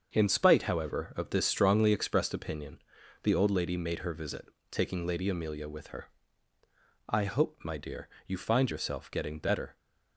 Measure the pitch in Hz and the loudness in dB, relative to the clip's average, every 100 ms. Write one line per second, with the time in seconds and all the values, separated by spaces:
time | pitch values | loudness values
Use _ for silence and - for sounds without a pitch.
0 | _ 110 104 - 185 156 - 85 78 73 | _ 2 4 6 6 6 4 0 0 -4
1 | 80 - - 95 - - 98 104 107 104 | -4 -6 -2 0 0 4 4 6 4 2
2 | - 98 - - - 78 73 76 _ - | 0 -2 0 -6 -6 -8 -8 -14 _ -20
3 | - - 110 85 101 98 85 90 82 85 | -20 -4 0 4 4 2 0 -2 -2 -4
4 | 87 78 78 62 - _ _ - 92 92 | -4 -6 -8 -8 -14 _ _ -4 -2 -2
5 | 85 87 95 90 80 76 76 76 - - | -2 -2 -2 -2 -4 -6 -8 -10 -10 -14
6 | - _ _ _ _ _ _ _ _ _ | -14 _ _ _ _ _ _ _ _ _
7 | - 107 101 127 - _ - 78 69 67 | -2 -2 0 0 0 _ -8 -6 -6 -10
8 | - - - 95 - 117 117 78 - 69 | -12 -20 -6 -6 0 0 0 -4 -4 -6
9 | - 87 76 78 98 98 69 _ _ _ | -4 -6 -4 -4 -2 -2 -4 _ _ _
10 | _ | _